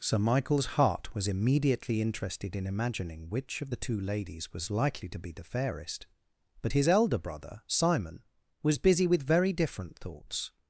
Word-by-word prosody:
Sir - - +2
Michael's 130 +5 +2
heart - - +3
was 100 -1 -1
immediately 120 +2 +2
interested 100 -4 -4
in 95 -1 -4
imagining 95 -6 -4
which 130 +8 -4
of 145 - -6
the 125 - -4
two 115 -3 -3
ladies 95 -4 -5
was 85 - -5
likely 115 -3 -1
to - - -9
be 85 0 -11
the - - -13
fairest, 130 +2 -5 0.5
but - - -3
his 140 +2 +3
elder 210 +5 +5
brother, 75 +9 -11
Simon, 165 - +1 0.4
was 150 0 +3
busy 185 +2 +5
with 175 -6 +2
very 180 +5 +4
different 140 - -3
thoughts. - - -7
115 Hz, 170 wpm, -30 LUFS, 95-145 Hz, 0.5 s, elder